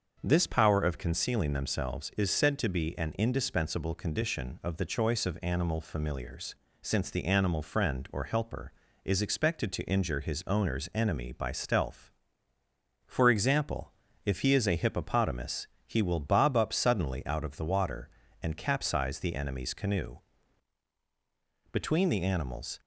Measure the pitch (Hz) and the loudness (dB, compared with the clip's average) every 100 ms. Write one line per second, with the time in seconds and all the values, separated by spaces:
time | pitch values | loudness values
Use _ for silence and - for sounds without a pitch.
0 | _ _ 98 160 - - 110 101 87 82 | _ _ 2 4 4 4 6 6 4 2
1 | 85 82 - 120 76 69 67 - 65 65 | 0 0 0 0 0 0 -2 -2 -2 -4
2 | - - 101 - 147 143 110 87 80 - | -6 -2 0 2 2 2 0 0 -2 -2
3 | 80 - 113 131 - 87 78 85 80 80 | -4 0 0 0 0 0 0 -2 -4 -2
4 | 82 76 - - 64 73 87 80 85 - | -2 -2 -2 -4 -6 -6 -6 -4 -4 0
5 | 110 117 90 78 87 90 85 80 - 80 | 0 0 -2 -2 -2 0 0 -2 -4 -4
6 | 76 69 62 - - - _ _ - 107 | -2 -4 -8 -10 -14 -16 _ _ -2 0
7 | - 90 82 98 95 82 - 113 92 67 | 0 -2 2 2 4 0 -2 0 0 -2
8 | 67 76 67 113 113 - 65 _ _ _ | -4 -6 -2 -2 -4 -8 -10 _ _ _
9 | - 95 104 - 156 165 101 - - 98 | -2 -2 0 0 0 0 -6 -4 0 0
10 | 87 73 76 76 - 104 95 65 71 110 | 2 -2 -2 -4 0 0 0 -2 -4 -2
11 | 113 71 60 62 65 - - 110 60 - | 0 0 -4 -6 -6 -6 -2 0 0 -8
12 | - _ _ _ _ _ _ _ _ _ | -20 _ _ _ _ _ _ _ _ _
13 | _ - 123 110 107 143 151 - - _ | _ 4 6 6 2 0 0 -6 -8 _
14 | _ _ - 98 135 139 107 85 117 90 | _ _ -2 2 4 4 4 2 0 -2
15 | - 120 85 62 60 - - _ _ 113 | 0 0 0 -2 -6 -8 -10 _ _ 0
16 | 92 85 71 101 143 120 107 - 123 113 | 2 0 4 4 4 4 0 2 2 2
17 | 71 65 - 76 71 - 80 98 87 58 | 0 -2 -2 -2 -2 -4 -2 0 0 -4
18 | 58 - - - 85 - - 139 - 71 | -10 -20 -20 -6 -4 -2 -2 -2 0 0
19 | 67 - 87 69 71 67 62 - 101 101 | 0 -2 -4 -2 -4 -4 -6 -4 -2 -2
20 | 58 60 _ _ _ _ _ _ _ _ | -4 -10 _ _ _ _ _ _ _ _
21 | _ _ _ _ _ _ _ 110 - 160 | _ _ _ _ _ _ _ -4 0 2
22 | 190 107 92 90 69 58 - - | 4 4 2 0 -2 -6 -8 -12